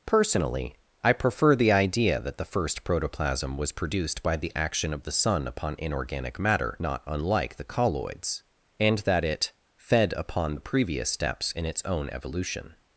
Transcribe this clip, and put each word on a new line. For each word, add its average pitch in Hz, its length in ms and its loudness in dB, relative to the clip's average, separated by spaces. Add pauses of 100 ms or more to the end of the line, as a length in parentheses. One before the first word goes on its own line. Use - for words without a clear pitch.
Personally, - 680 2 (280)
I 143 100 6
prefer 143 420 4
the 117 160 6
idea 98 480 4
that 65 180 -6
the - 80 -4
first - 380 -2
protoplasm 71 720 -2
was 73 140 -2
produced 85 500 -4
by 82 160 0
the 80 180 -4
action 78 380 -2
of 71 100 -8
the 73 80 -8
sun 80 360 0
upon 76 320 -6
inorganic 67 600 -4
matter 92 400 0
not 73 280 -2
unlike 76 500 -2
the - 80 -10
colloids, 73 800 -2 (340)
and 107 220 4
that 90 240 2
it - 280 -2 (260)
"fed 110 360 4
upon 80 420 -2
the 71 60 -6
previous 87 500 0
steps - 420 -4
in 82 140 -4
its - 200 -4
own 76 240 -2
evolution." - 640 -6 (240)